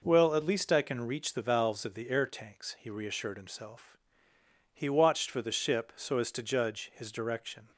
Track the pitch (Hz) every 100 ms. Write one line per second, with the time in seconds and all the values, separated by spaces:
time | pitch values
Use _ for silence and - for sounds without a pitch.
0 | 180 165 165 156 156 196 - 160 - 127
1 | 117 147 - - 113 117 113 107 113 98
2 | 120 135 131 - 110 101 - - 113 107
3 | 104 - 110 98 92 - 107 117 - _
4 | _ _ _ _ _ _ _ _ 143 143
5 | 160 151 - 131 113 - - 117 - -
6 | - 127 117 - 113 131 117 107 - -
7 | 110 120 113 117 - 110 110